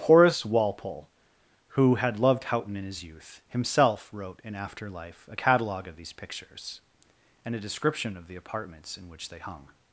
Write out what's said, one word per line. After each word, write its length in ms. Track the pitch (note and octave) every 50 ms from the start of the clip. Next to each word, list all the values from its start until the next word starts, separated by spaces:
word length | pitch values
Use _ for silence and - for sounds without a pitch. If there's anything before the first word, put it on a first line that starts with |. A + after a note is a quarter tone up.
| -
Horace 380 | - D#3+ E3 F3 F3 D#3 - -
Walpole, 680 | G#2 A2 A#2 G#2+ G#2 F#2+ - - G2 - D2+ - _ _ _ _ _ _ _ _ _ _ _ _ _
who 240 | - - C3+ B2+ B2+
had 240 | A2+ B2+ B2 A2
loved 280 | G#2 A#2+ C3 C3 A2+ -
Houghton 300 | - A#2+ A#2 - G2+ G2+
in 80 | G2 F#2+
his 200 | F#2+ F#2+ E2 F2
youth, 360 | E2 D#2+ D#2+ - - - - _ _
himself 600 | - B2 A#2+ - - D3+ C#3 A#2+ G#2 G2+ - -
wrote 300 | - G#2 G2 F#2 F2+ - -
in 120 | A2 G#2
after 340 | G2 G2+ F#2+ - - G#2+ G#2
life 380 | F#2 F2 E2 E2+ E2+ - - -
a 40 |
catalogue 560 | A2+ - - C3+ B2+ A#2+ A#2 G#2 G2 F#2 F#2 F#2
of 80 | D#2
these 160 | D#2+ E2 -
pictures 680 | - - F2+ - - - - _ - - - - - - _ _ _ _ _ _ _ _ _ _ _ _ _
and 80 | A#2
a 60 | A#2 A2
description 580 | G2+ G#2 - - - D3+ D3+ - - A2+ G2
of 120 | F2+ E2+ E2+
the 80 | F2+
apartments 600 | F2 _ - - A2 G#2 F2+ E2 D#2 D2+ - -
in 120 | G2 F#2 F2
which 200 | E2 D2+ - -
they 100 | F2 E2
hung. 320 | - G2+ F2 D2 C#2 C2+ _ _ _ _